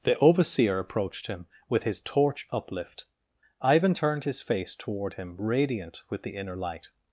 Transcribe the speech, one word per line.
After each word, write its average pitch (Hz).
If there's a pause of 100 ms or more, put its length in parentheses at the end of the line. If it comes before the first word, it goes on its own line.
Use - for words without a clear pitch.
The 123
overseer 139
approached -
him 90 (240)
with 120
his 104
torch -
uplift. - (560)
Ivan 165
turned 151
his 139
face -
toward 101
him 90
radiant 110
with 101
the 98
inner 95
light. 85 (240)